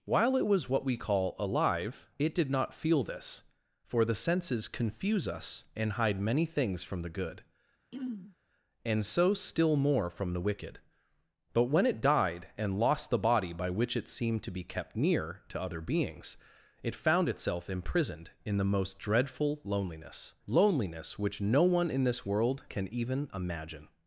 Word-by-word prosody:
While 240 Hz, +6 st, +4 dB
it 260 Hz, -, +2 dB
was 195 Hz, -10 st, +2 dB
what 135 Hz, +1 st, +1 dB
we 130 Hz, -3 st, +1 dB
call 100 Hz, -5 st, 0 dB
alive, -, -, 0 dB
it 155 Hz, +2 st, +1 dB
did 165 Hz, -6 st, +1 dB
not 135 Hz, -1 st, 0 dB
feel 160 Hz, -4 st, +2 dB
this, -, -, -6 dB, 0.4 s
for 115 Hz, -2 st, +2 dB
the 115 Hz, 0 st, +1 dB
senses 170 Hz, -, +1 dB
confuse 165 Hz, -, -1 dB
us 85 Hz, 0 st, -4 dB
and 110 Hz, -1 st, -1 dB
hide 110 Hz, -3 st, +1 dB
many 120 Hz, +11 st, +2 dB
things 125 Hz, -, -1 dB
from 90 Hz, -3 st, -6 dB
the 85 Hz, -, -6 dB
good, 80 Hz, -, -6 dB, 1.4 s
and 110 Hz, -2 st, +1 dB
so 175 Hz, -, +5 dB
still 165 Hz, -6 st, +3 dB
more 135 Hz, -10 st, +3 dB
from 90 Hz, 0 st, -4 dB
the 90 Hz, -, -2 dB
wicked; 105 Hz, +3 st, -4 dB, 0.7 s
but 120 Hz, +2 st, +4 dB
when 165 Hz, -, +5 dB
it 250 Hz, -, +1 dB
died 95 Hz, -, +3 dB
and 100 Hz, -2 st, -1 dB
lost 150 Hz, +6 st, +3 dB
the 120 Hz, -, +3 dB
body 110 Hz, -5 st, +2 dB
by 90 Hz, +1 st, -3 dB
which 115 Hz, +6 st, 0 dB
it 115 Hz, -, -3 dB
seemed 115 Hz, -3 st, 0 dB
to -, -, -5 dB
be 90 Hz, 0 st, -6 dB
kept -, -, -7 dB
near -, -, +1 dB
to -, -, -6 dB
other 90 Hz, -3 st, -5 dB
beings, 80 Hz, -, -2 dB, 0.5 s
it -, -, -2 dB
found -, -, +3 dB
itself 85 Hz, +1 st, -2 dB
imprisoned 90 Hz, -, -2 dB
in 105 Hz, -4 st, -1 dB
the 100 Hz, 0 st, +2 dB
most 95 Hz, -1 st, 0 dB
dreadful 130 Hz, +8 st, 0 dB
loneliness 90 Hz, -8 st, -4 dB
loneliness 105 Hz, -, +2 dB
which 100 Hz, -1 st, -2 dB
no 110 Hz, +10 st, +4 dB
one 175 Hz, -2 st, +4 dB
in 135 Hz, 0 st, +1 dB
this 125 Hz, -1 st, +1 dB
world 115 Hz, +7 st, 0 dB
can 95 Hz, -1 st, -4 dB
even 125 Hz, +6 st, -3 dB
imagine. 80 Hz, -4 st, -6 dB
115 Hz, 170 wpm, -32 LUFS, 95-140 Hz, 1.4 s, so